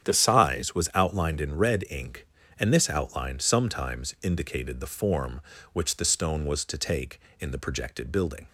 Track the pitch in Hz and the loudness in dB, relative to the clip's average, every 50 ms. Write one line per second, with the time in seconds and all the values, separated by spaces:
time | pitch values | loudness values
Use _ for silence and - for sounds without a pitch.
0 | _ - 104 - - - 113 127 92 69 65 60 - - - 90 82 - - 95 | _ 2 2 4 4 6 8 6 6 6 2 -2 -4 -2 0 0 0 2 4 2
1 | 92 90 101 95 82 82 78 76 76 71 73 78 104 120 113 98 - - - 69 | 2 4 2 0 0 0 0 -2 -2 -4 0 2 2 2 2 0 -2 -4 -8 -8
2 | 62 60 - - - _ _ _ _ _ - - - 107 147 165 - - 73 76 | -8 -10 -12 -16 -20 _ _ _ _ _ -4 0 2 4 6 4 4 2 0 -2
3 | 67 - - 67 62 65 65 65 - - - 120 127 110 - - 65 64 62 62 | -2 -2 -4 -6 -4 -4 -6 -2 2 2 4 4 2 0 -2 -4 -4 -4 -4 -6
4 | 64 - - _ - 95 87 82 - - - 65 64 64 62 64 - - - - | -8 -10 -10 _ -2 0 0 0 -2 -4 -6 -6 -6 -6 -8 -8 -8 -10 -6 -2
5 | 107 101 90 73 65 60 60 - - - - - - - _ 90 82 - - - | 0 2 2 0 0 -4 -8 -10 -14 -16 -20 -20 -20 -6 _ -2 -2 -2 -2 0
6 | 85 - - - 90 80 78 78 76 73 73 76 - - - - - - 85 67 | 0 0 2 2 0 -2 0 0 0 -2 -2 -2 -4 -6 -6 -6 -2 -2 -2 -2
7 | 64 65 - - - - _ _ - 71 64 64 - - 67 - 62 - _ - | -4 -8 -12 -20 -20 -20 _ _ -8 -6 -6 -6 -6 -6 -6 -6 -8 -8 _ -10
8 | 60 64 98 98 90 78 - - - - | -8 -2 0 0 0 0 -4 -10 -16 -18